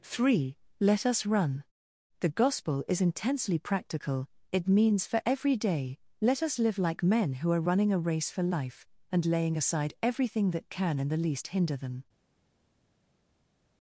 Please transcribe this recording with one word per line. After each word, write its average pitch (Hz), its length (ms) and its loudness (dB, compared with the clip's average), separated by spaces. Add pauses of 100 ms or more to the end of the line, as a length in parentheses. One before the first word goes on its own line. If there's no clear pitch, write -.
Three, 196 560 0 (220)
Let 208 260 4
us 247 200 2
run. 165 380 0 (580)
The 175 80 0
gospel 160 580 0
is 175 140 0
intensely 190 580 0
practical. 143 680 -4 (240)
It 185 160 0
means 208 380 4
for - 200 -2
every 269 300 0
day, 151 440 -2 (200)
let 254 240 0
us 311 160 -4
live 226 180 0
like 170 260 0
men 185 300 2
who 147 180 -2
are 170 100 2
running 190 320 2
a 185 60 0
race 160 320 -2
for 180 120 -2
life, 160 440 -4 (240)
and 175 140 0
laying 165 300 0
aside 151 460 -2
everything 226 500 0
that 165 180 -6
can 170 300 -2
in 139 100 -2
the 160 120 0
least 160 260 -2
hinder 165 300 0
them. 127 260 -8 (1900)